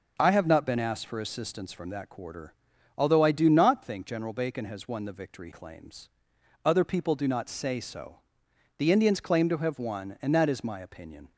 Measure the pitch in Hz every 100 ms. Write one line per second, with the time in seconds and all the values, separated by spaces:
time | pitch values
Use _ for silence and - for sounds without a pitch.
0 | _ - 160 202 165 156 139 120 117 107
1 | - 113 107 - 107 - 92 - 87 101
2 | 95 - 87 82 78 _ _ _ _ -
3 | 147 156 156 151 160 156 208 269 - 101
4 | - 113 113 110 127 127 107 101 - 113
5 | 104 98 92 - 85 - 82 80 80 -
6 | - _ _ _ _ _ - 175 175 180
7 | 165 139 143 123 - - 139 127 - 85
8 | 71 - _ _ _ _ _ _ 151 202
9 | 214 196 - 165 165 160 160 143 117 101
10 | 98 98 135 160 156 131 117 98 92 -
11 | 82 76 73